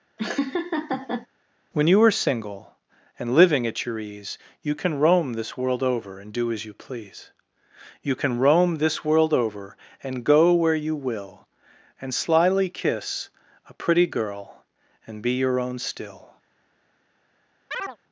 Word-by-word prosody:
When 150 -2 +2
you 195 +6 +7
are 225 - +9
single 105 - -3 0.4
And 120 +1 -3
living 155 -8 +7
at 115 - -3
your 115 -2 -4
ease 105 -1 -8 0.3
You 150 -1 -1
can 150 -1 -2
roam 160 -3 +4
this 115 -1 -6
world 130 0 -1
over 115 -7 -2
And 105 +2 -14
do 120 +1 -2
as 110 0 -6
you 105 - -13
please; 115 -6 -12 0.7
You 135 -2 0
can 125 -3 -1
roam 165 +5 +4
this 155 +1 0
world 155 0 +3
over 105 -6 -1 0.3
And 130 -2 -6
go 155 +6 +6
where 165 -2 +3
you 155 0 -2
will 110 -9 -7 0.5
And 130 -1 -8
slyly 180 +6 +3
kiss 175 - -3 0.4
a - - -16
pretty 170 +1 +3
girl 100 - -6 0.4
And 110 -1 -11
be 120 +1 +1
your 130 0 +1
own 125 0 -4
still. - - -8
130 Hz, 140 wpm, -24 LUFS, 115-160 Hz, 0.7 s, are